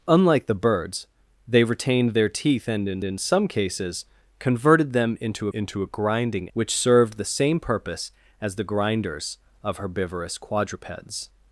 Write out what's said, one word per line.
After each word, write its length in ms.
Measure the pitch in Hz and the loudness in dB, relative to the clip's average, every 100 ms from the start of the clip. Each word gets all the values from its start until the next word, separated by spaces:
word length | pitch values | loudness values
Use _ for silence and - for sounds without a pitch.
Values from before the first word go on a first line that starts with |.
| - | 6
Unlike 400 | 170 180 143 - | 6 6 4 2
the 80 | |
birds, 520 | 101 117 98 85 - - _ _ _ - | 0 2 2 -2 -10 -14 _ _ _ 2
they 160 | 120 | 4
retained 500 | 117 120 - 127 120 | 4 0 0 2 2
their 160 | 110 107 | 2 2
teeth 380 | - 151 127 - | 0 0 0 -2
and 200 | 107 98 | -2 -2
in 140 | 95 | -4
in 140 | 95 95 | -4 -4
some 320 | - 185 202 | 0 2 2
cases 560 | - 98 - 92 90 - _ _ _ | 0 -2 -4 -6 -8 -14 _ _ _
converted 540 | 131 123 143 160 147 | 0 2 6 6 4
them 240 | 123 117 113 | 2 0 -2
into 280 | 113 101 107 | -6 -4 -4
into 300 | 107 101 104 | -4 -6 -6
a 40 | 95 | -6
grinding 640 | - 104 110 120 104 90 | -2 -2 0 -2 -4 -6
which 220 | 110 110 | -4 -2
served 420 | - 127 123 117 107 | 0 4 6 4 0
the 80 | |
same 340 | 98 - 143 165 | -8 -2 0 0
purpose 520 | - 107 85 85 - _ _ _ | -2 -4 -4 -10 -10 _ _ _
as 140 | 107 | -8
the 80 | 95 | -6
grinders 760 | 95 104 104 110 95 76 - - _ _ | -4 0 0 0 -4 -8 -10 -14 _ _
of 140 | 104 95 | -8 -6
herbivorous 600 | 98 90 90 87 87 - | -6 -4 -4 -4 -8 -10
quadrupeds. 920 | - 104 101 92 - 87 - - - _ _ | -6 -4 -4 -6 -12 -14 -12 -14 -14 _ _